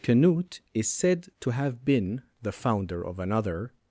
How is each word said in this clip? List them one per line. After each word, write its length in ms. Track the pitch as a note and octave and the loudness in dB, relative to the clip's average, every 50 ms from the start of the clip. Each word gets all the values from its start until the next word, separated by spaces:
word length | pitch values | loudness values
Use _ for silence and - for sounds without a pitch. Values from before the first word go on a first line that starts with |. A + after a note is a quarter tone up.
| - | 2
Canute 580 | - A#2+ A#2+ D3+ F#3 E3+ E3 F3+ _ - - _ _ _ | 4 4 6 6 6 4 2 -2 _ -12 -20 _ _ _
is 140 | A2 A2 | -2 -2
said 400 | - - - - F3+ F3+ E3+ F3 - _ _ | -2 -2 0 2 2 2 0 -4 -16 _ _
to 100 | - C3 | -4 -4
have 340 | A#2 B2+ C#3 C#3+ B2 A#2+ C3 | -2 0 -2 -4 -4 -4 0
been 380 | C#3 C#3 B2 G2 F#2 A2 C3 _ _ _ _ | 2 2 2 2 0 -4 -6 _ _ _ _
the 100 | A#2 G#2 | -8 -8
founder 540 | - - - B2 A2 G2+ G2 E2+ F2+ F2 F2 | -8 -2 -2 0 0 0 -2 -4 -6 -6 -6
of 140 | F2+ F#2 F#2 | -6 -6 -6
another. 520 | F#2 F#2+ G#2+ A2+ G#2 G2 E2 E2+ A2 B2+ _ _ _ _ | -4 0 0 0 0 -2 -4 -4 -6 -10 _ _ _ _